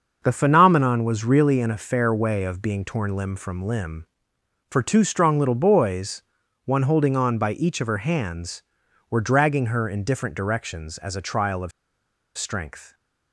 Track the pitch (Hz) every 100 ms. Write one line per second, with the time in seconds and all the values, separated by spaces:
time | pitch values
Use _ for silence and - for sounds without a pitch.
0 | _ _ - - 143 156 185 160 131 120
1 | 117 110 113 139 147 131 117 104 - 127
2 | 117 110 110 104 92 92 107 101 95 110
3 | 104 98 98 95 - 90 98 117 82 80
4 | - _ _ _ _ _ _ 139 - 214
5 | 196 - 165 147 139 120 180 202 110 92
6 | 98 - _ _ _ _ - 135 135 160
7 | 143 135 127 113 107 - 170 - 113 104
8 | 117 170 98 82 87 - _ _ _ _
9 | _ 117 104 135 151 143 117 117 110 101
10 | 98 131 127 87 98 113 - 82 80 -
11 | 98 95 - 117 101 92 90 - _ _
12 | _ _ _ - - 104 76 - - _
13 | _ _ _